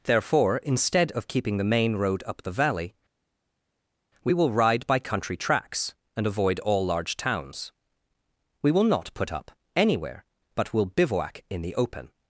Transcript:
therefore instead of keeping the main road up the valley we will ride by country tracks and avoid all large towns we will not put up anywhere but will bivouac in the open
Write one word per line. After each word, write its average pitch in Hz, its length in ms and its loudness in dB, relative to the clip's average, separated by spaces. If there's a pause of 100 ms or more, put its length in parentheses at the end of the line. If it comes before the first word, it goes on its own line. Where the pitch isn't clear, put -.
therefore 139 540 2
instead 151 540 0
of - 160 -6
keeping 107 300 -2
the 101 60 0
main 113 320 2
road 98 300 0
up - 160 -10
the 95 100 -8
valley 95 440 -2 (1300)
we 180 100 2
will 170 160 4
ride 113 360 4
by 131 120 2
country 95 380 -4
tracks - 580 -4 (220)
and 110 100 -2
avoid 98 340 2
all 101 240 2
large 85 320 -2
towns 80 560 -6 (920)
we 147 100 4
will 190 120 4
not 156 300 0
put - 180 -4
up 76 200 -8 (240)
anywhere 110 480 0 (320)
but - 180 -2
will 107 120 4
bivouac 95 640 0
in 90 120 -6
the 85 140 -6
open 82 340 -4 (200)